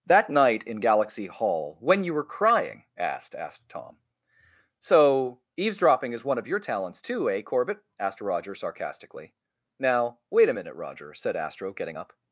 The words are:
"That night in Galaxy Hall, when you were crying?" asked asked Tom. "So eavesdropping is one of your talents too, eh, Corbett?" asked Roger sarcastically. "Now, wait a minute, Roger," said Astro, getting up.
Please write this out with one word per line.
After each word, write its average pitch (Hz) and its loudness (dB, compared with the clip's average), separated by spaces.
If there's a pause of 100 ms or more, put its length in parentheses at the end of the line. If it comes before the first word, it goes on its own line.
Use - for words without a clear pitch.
"That - 4
night 131 4
in 110 -8
Galaxy 107 2
Hall, 82 -4
when 185 2
you 170 -4
were 151 -4
crying?" - 0 (120)
asked 78 -6
asked - -12
Tom. - -14 (800)
"So 135 4 (160)
eavesdropping 175 2
is 113 -10
one 135 0
of 110 -6
your 180 -4
talents 98 -6
too, 214 -2
eh, 101 -2
Corbett?" 131 -2 (200)
asked 98 -6
Roger 95 -4
sarcastically. 78 -10 (440)
"Now, 120 0 (100)
wait 208 4
a 131 -2
minute, 85 -8
Roger," 73 -12
said 101 -4
Astro, 82 -6
getting 82 -10
up. - -12 (180)